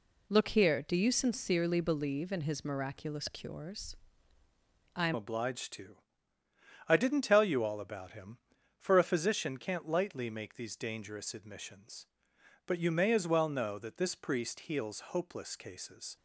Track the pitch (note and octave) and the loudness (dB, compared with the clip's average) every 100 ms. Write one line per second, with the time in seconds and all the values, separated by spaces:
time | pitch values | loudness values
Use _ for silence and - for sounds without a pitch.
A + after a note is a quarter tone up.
0 | _ _ _ G#3 - A3 F#3 C3+ - F3+ | _ _ _ 4 6 6 6 4 2 2
1 | A3 - B3+ - - E3+ E3+ E3+ E3 D3+ | 4 2 0 -2 0 2 4 2 2 0
2 | D3 C#3 F3+ F#3+ D3 D3 D3+ C#3 C3+ - | 0 -2 -2 -2 -2 -2 -4 -4 -4 -6
3 | D#3 D3 - - - D3 D#3 G#3 - - | -8 -6 -8 -8 -10 -10 -10 -10 -12 -14
4 | - _ _ _ _ _ _ _ _ - | -20 _ _ _ _ _ _ _ _ -4
5 | E3+ C3 G2+ A2+ B2 B2 - - F#2+ G2 | -2 -2 -2 -2 0 -2 -10 -12 -16 -20
6 | _ _ _ _ _ _ - - - E3 | _ _ _ _ _ _ -20 -20 4 4
7 | B3+ D4 - G#3 G#3+ C3 G#2+ G#2 G2 G2+ | 6 0 6 6 8 2 2 -2 -8 -10
8 | F#2 A2 F#2+ A#2+ _ _ _ _ - F#3 | -10 -14 -14 -18 _ _ _ _ 4 4
9 | E3+ F3 F3 A3 C#3+ C3 - F3+ D3+ E3 | 6 2 2 0 -4 -4 -4 -6 -2 -2
10 | G3 C3 A#2+ A2 G#2+ - A2+ - A#2 A2 | 0 -4 -4 -4 -8 -8 -10 -6 -6 -6
11 | G2+ G#2 - A2 G#2 G2 - G2+ A2 - | -8 -10 -8 -10 -12 -14 -14 -16 -18 -20
12 | - _ _ _ - _ - F3 E3+ E3 | -20 _ _ _ -20 _ -6 0 2 4
13 | G3+ A#3 E3 E3 D#3 C#3 G#2+ G2+ A2 - | 4 4 4 4 4 0 -2 -2 -8 -4
14 | F3+ - - C3 A2+ - - C#3+ A2 G#2 | -4 -2 -2 -2 -2 -8 -4 -2 -2 -8
15 | - F3+ E3+ A2+ F2 - G#2+ F2+ - A2 | -4 -4 -4 -10 -10 -12 -12 -12 -16 -14
16 | - - | -16 -14